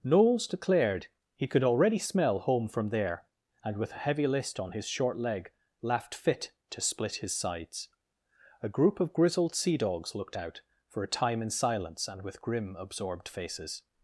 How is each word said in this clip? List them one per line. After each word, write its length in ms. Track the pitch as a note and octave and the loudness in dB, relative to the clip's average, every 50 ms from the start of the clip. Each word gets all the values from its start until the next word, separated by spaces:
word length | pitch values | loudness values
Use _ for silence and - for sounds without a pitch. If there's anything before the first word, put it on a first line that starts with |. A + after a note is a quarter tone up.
| - | 4
Knowles 440 | B2+ D3+ F#3+ A3 A#3 B3 A3+ - | 6 8 8 8 8 6 4 0
declared 600 | - - F#3+ - - F#3 E3+ B2+ G#2 G2 F2+ - - _ _ _ _ _ | -4 -6 -4 2 4 4 6 6 4 2 0 -4 -10 _ _ _ _ _
he 120 | _ C3+ | _ -4
could 160 | B2+ - C#3 C3 | 2 4 4 6
already 360 | B2+ A#2+ B2+ F3 G#3+ A3+ G3 | 6 6 6 6 4 4 0
smell 400 | - - - F#3+ E3 B2 G2+ F#2+ | -4 0 2 2 4 4 2 2
home 280 | - - B2+ A#2+ A#2 | 2 0 2 2 0
from 220 | G#2+ - A#2 G#2+ G#2 | -2 -2 -2 -2 0
there, 360 | A2 A2 G2+ F2+ E2+ - _ _ _ _ _ _ _ _ - | 0 0 0 0 -2 -6 _ _ _ _ _ _ _ _ -8
and 140 | A2 G#2+ | -6 -4
with 140 | G2+ G#2+ - | -4 -4 -6
a 80 | - - | -6 -6
heavy 260 | - C#3+ D3 D3+ D3 | -4 -2 0 0 0
list 340 | C3+ C3+ C#3 B2+ - - - | 2 0 0 -2 -4 -6 -6
on 120 | G2 F3 | -6 -4
his 180 | E3+ - - | -6 -6 -6
short 300 | - - - C3+ B2 - | -6 -2 0 0 0 0
leg 340 | G#2 A#2 A#2+ A2 F#2+ F#2 - _ _ _ _ _ _ | -2 -2 -2 -2 -4 -6 -10 _ _ _ _ _ _
laughed 340 | - A#2 B2 A#2 - - - | -4 -2 -2 -2 -4 -8 -16
fit 360 | - - E3 - - - - _ _ _ _ | -2 0 0 0 0 -6 -14 _ _ _ _
to 120 | - - | -10 -4
split 360 | - - - - G#2+ G#2+ - | -4 -4 -2 -2 -4 -4 -4
his 180 | - - G2 - | -6 -6 -6 -4
sides. 540 | - - F#2+ F2 E2+ E2 _ - - - _ _ _ _ _ _ _ _ _ _ _ - - _ _ | -4 -4 -4 -4 -4 -8 _ -12 -14 -14 _ _ _ _ _ _ _ _ _ _ _ -20 -20 _ _
A 80 | - G#2+ | -8 -4
group 300 | - - D3 G3+ G3+ - | 2 4 4 4 4 2
of 140 | F#3 E3 - | -2 0 4
grizzled 420 | - E3 F3 - F3+ E3+ E3 - | 4 4 4 4 2 0 0 0
sea 220 | - - F#3 E3 | -2 0 0 2
dogs 380 | C#3 A#2 G2 F2+ E2 D#2+ - - | 2 2 0 0 -2 -6 -8 -8
looked 220 | G2+ F#2+ - - | -8 -8 -6 -6
out 260 | G2+ F2 E2 - - _ _ _ _ _ _ | -8 -8 -8 -10 -14 _ _ _ _ _ _
for 140 | - A2+ G2 | -6 -6 -4
a 40 | |
time 340 | - - - B2+ A#2+ A#2 A2+ | -4 -2 0 0 0 0 -2
in 100 | A2+ A2 | -2 -2
silence 560 | - - - A#2+ A#2 G#2 F2+ E2 E2 - - | -2 0 0 0 0 0 -4 -6 -8 -8 -8
and 160 | - F#2+ F#2+ F#2+ | -8 -8 -10 -10
with 180 | G2 - - | -10 -10 -8
grim 340 | - A2+ A#2 A#2 G#2+ F#2+ F#2 | -6 -4 -2 -2 -4 -6 -8
absorbed 520 | E2+ F#2+ G2 - - G#2 F#2 F2+ F2 - - | -10 -12 -10 -8 -6 -6 -6 -6 -8 -10 -12
faces. 540 | - G2 F2+ E2 - - D#2+ D2+ - - _ _ _ _ | -8 -8 -8 -8 -8 -10 -10 -10 -12 -14 _ _ _ _